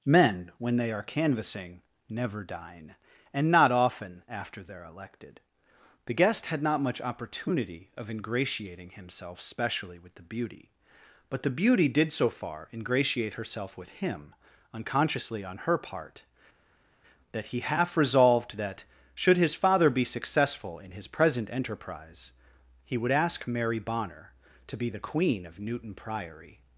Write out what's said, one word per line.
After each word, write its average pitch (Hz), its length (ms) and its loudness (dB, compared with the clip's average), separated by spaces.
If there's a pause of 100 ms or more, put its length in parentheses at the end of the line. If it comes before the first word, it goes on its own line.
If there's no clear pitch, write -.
Men 120 520 6
when 120 200 0
they 117 140 0
are 104 120 -4
canvassing 107 760 -2 (280)
never 110 340 -4
dine; 87 520 -12 (380)
and 151 180 2
not 156 200 8
often 120 560 2
after 104 360 -10
they're 87 240 -14
elected." 82 540 -18 (680)
The 120 80 -2
guest 180 320 4
had 151 160 -4
not 151 180 0
much 127 180 0
opportunity 117 960 -4
of 110 140 -10
ingratiating 107 840 -4
himself 90 480 -12
specially 95 600 -4
with 87 160 -20
the - 80 -20
beauty; 110 480 -8 (580)
but 131 140 -4
the 143 80 2
beauty 185 360 4
did 147 240 2
so 120 200 2
far 82 420 -10
ingratiate 117 600 0
herself 107 420 -8
with 90 120 -14
him, 90 440 -8 (400)
unconsciously 113 720 -2
on 92 140 -10
her 170 180 0
part, - 460 -12 (1080)
that 107 140 -6
he 123 120 -6
half 160 380 0
resolved 127 600 6
that 101 280 -6 (280)
should 180 260 4
his 170 180 2
father 185 340 6
be 127 140 2
successful 120 720 0
in 95 140 -16
his 101 160 -10
present 123 420 2
enterprise, 92 800 -8 (540)
he 131 120 -4
would 120 160 0
ask 160 360 0
Mary 117 320 0
Bonner 98 540 -6 (340)
to - 80 -8
be 117 120 -2
the 104 120 -6
Queen 139 460 0
of 82 120 -16
Newton 110 380 -6
Priory. 82 640 -10 (180)